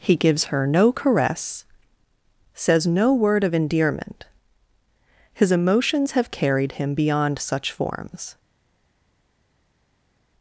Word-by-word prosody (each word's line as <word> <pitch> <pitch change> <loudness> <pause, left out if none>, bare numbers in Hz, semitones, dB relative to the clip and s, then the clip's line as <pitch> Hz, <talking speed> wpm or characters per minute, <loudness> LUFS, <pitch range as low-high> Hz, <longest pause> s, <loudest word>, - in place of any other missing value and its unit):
He 180 - +4
gives 155 0 +2
her 135 -2 -2
no 180 - +4
caress, 270 +1 -1 0.9
says 165 0 +1
no 205 +10 +3
word 210 -4 +2
of 185 -3 0
endearment. 160 -1 -2 1.1
His 205 -4 +1
emotions 235 - +1
have 250 -3 -1
carried 135 -3 -1
him 140 0 -5
beyond 150 -1 0
such - - -4
forms. - - -8
170 Hz, 105 wpm, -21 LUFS, 150-210 Hz, 1.1 s, He